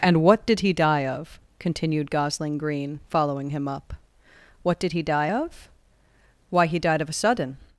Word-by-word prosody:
"And 175 -3 +6
what 210 +6 +6
did 225 -5 +3
he 195 -1 +3
die 155 -5 +3
of?" 150 +5 -7 0.2
continued 155 -3 -2
gosling 150 0 -1
green, 145 -1 -5
following 145 -3 0
him 140 -2 -4
up. 135 0 -9 0.7
"What 175 -1 0
did 185 -3 -1
he 170 -1 -1
die 150 +3 +1
of? 295 +11 -4 0.8
why, 175 -1 +5
he 170 +1 -1
died 160 -2 +2
of 155 - -5
a - - -7
sudden!" 155 - 0
155 Hz, 175 wpm, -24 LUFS, 145-175 Hz, 0.8 s, And